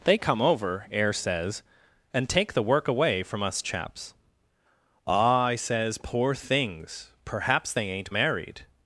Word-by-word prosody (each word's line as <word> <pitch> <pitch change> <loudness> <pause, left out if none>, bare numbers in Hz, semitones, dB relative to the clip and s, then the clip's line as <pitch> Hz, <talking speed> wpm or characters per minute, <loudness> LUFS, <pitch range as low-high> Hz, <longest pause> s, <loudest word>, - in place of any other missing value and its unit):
"'They - - +6
come - - 0
over 95 +4 +1
'air 105 0 +2
says, 90 0 -3 0.5
'and 130 0 0
take 185 +8 +2
the - - +2
work 140 +7 +2
away 120 -8 +2
from 105 +2 -6
us 95 -1 -1
chaps.' - - -7 0.9
"'Ah,' 125 +1 +4
I 120 -1 +1
says, 110 -2 -2
'poor 125 +3 -1
things, 125 - -3
perhaps - - 0
they 110 -6 -2
ain't 95 +1 -7
married. 105 - -1
110 Hz, 150 wpm, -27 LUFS, 100-125 Hz, 0.9 s, They